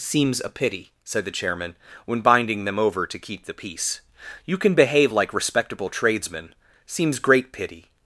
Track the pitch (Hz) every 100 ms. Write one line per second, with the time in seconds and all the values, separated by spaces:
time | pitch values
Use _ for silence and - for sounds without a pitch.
0 | - 151 139 120 - - 127 95 - _
1 | - 110 95 - 95 87 87 - - -
2 | - 117 113 120 117 104 101 98 107 92
3 | 87 90 - 98 - - - 82 - -
4 | _ _ - - - 185 208 160 127 147
5 | 139 107 98 101 - 120 - 113 95 -
6 | 117 110 92 82 82 _ _ _ - -
7 | 160 131 - 131 127 - 92 85 _ _